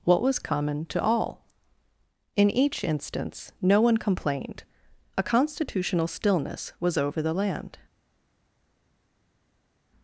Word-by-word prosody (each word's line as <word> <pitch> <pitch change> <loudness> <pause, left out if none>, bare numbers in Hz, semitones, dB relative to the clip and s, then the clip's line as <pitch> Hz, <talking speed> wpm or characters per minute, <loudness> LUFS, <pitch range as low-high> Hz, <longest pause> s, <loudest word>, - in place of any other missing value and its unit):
What 180 +1 +5
was 265 +1 +2
common 145 +1 -2
to - - -2
all? 225 +1 0 0.9
In 205 0 +6
each 275 +6 +1
instance 150 -3 -4
no 200 +3 +6
one 230 -1 +5
complained. 180 -10 -3 0.5
A - - +2
constitutional 235 - 0
stillness 190 -4 -1
was 175 -1 0
over 145 +2 0
the 160 +1 -1
land. 195 -3 -3
185 Hz, 110 wpm, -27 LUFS, 160-225 Hz, 0.9 s, In